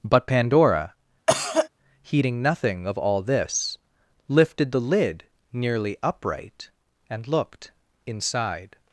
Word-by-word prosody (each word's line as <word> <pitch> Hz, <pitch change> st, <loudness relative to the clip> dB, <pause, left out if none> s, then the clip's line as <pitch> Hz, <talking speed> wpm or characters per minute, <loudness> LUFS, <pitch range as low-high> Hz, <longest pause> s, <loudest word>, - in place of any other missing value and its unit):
But 125 Hz, +3 st, +4 dB
Pandora, 130 Hz, +5 st, +4 dB, 1.1 s
heeding 130 Hz, -3 st, 0 dB
nothing 105 Hz, -, 0 dB
of 100 Hz, -, -4 dB
all 100 Hz, -1 st, 0 dB
this, -, -, -1 dB, 0.5 s
lifted 150 Hz, -2 st, +3 dB
the 130 Hz, -, +2 dB
lid 120 Hz, -, 0 dB, 0.3 s
nearly 115 Hz, -4 st, -2 dB
upright, -, -, -5 dB, 0.4 s
and 110 Hz, +1 st, -8 dB
looked 160 Hz, -1 st, -3 dB, 0.4 s
inside. 110 Hz, -3 st, -4 dB
125 Hz, 100 wpm, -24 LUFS, 110-140 Hz, 1.1 s, But